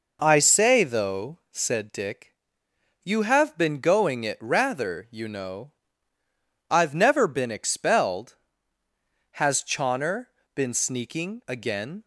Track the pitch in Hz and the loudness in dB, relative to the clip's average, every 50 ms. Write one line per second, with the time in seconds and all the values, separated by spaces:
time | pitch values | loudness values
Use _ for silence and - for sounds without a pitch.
0 | _ _ _ _ 147 156 156 151 143 - - - 214 240 254 247 185 131 117 110 | _ _ _ _ 4 6 6 6 6 4 4 4 4 4 4 4 2 2 0 0
1 | 101 98 95 98 101 131 165 _ _ _ _ - - - 127 110 104 110 - - | 0 0 -4 -6 -8 -10 -12 _ _ _ _ -8 -4 -2 -2 -4 -4 -6 -8 -6
2 | 98 101 110 _ - _ _ _ _ _ _ _ _ _ _ _ _ _ _ _ | -6 -6 -8 _ -18 _ _ _ _ _ _ _ _ _ _ _ _ _ _ _
3 | _ 175 208 220 208 214 262 285 311 294 _ - 170 156 147 139 120 160 185 214 | _ -2 -2 -2 2 2 4 2 2 2 _ 0 0 0 0 0 2 2 4 4
4 | 208 160 131 120 113 107 95 _ 110 113 156 208 254 277 233 139 113 95 85 82 | 4 0 0 -2 -4 -6 -6 _ -6 -2 0 0 0 0 -2 -4 -4 -4 -4 -8
5 | 104 _ 113 110 113 110 104 98 95 92 92 101 123 147 _ _ _ _ _ _ | -10 _ -12 -10 -10 -8 -8 -8 -8 -8 -10 -12 -14 -18 _ _ _ _ _ _
6 | _ _ _ _ _ _ _ _ _ _ _ _ _ _ - 170 170 151 135 160 | _ _ _ _ _ _ _ _ _ _ _ _ _ _ 2 2 2 2 2 4
7 | 202 262 294 302 240 165 123 139 127 120 107 101 - - - - - 160 214 220 | 4 4 6 4 2 2 0 -2 -2 -2 -4 -6 -6 -6 -6 -2 0 2 4 4
8 | 143 101 90 92 123 - _ _ _ _ _ _ _ _ _ _ _ _ _ _ | 2 0 -2 -6 -10 -16 _ _ _ _ _ _ _ _ _ _ _ _ _ _
9 | _ _ _ _ _ _ _ - 156 143 135 - - - - - 143 127 127 131 | _ _ _ _ _ _ _ 0 0 2 2 0 -4 -4 -6 -2 -2 -2 -2 -2
10 | 143 165 190 240 254 _ _ _ _ _ _ - 135 123 120 - - - 131 123 | -2 -4 -4 -6 -10 _ _ _ _ _ _ -4 -4 -2 -2 -4 -4 -2 -4 -6
11 | 117 - - 160 170 185 220 240 _ - 127 120 107 120 104 101 107 131 170 214 | -6 -6 -8 -8 -8 -8 -10 -12 _ -10 -10 -6 -4 -4 -4 -4 -6 -8 -12 -14
12 | _ | _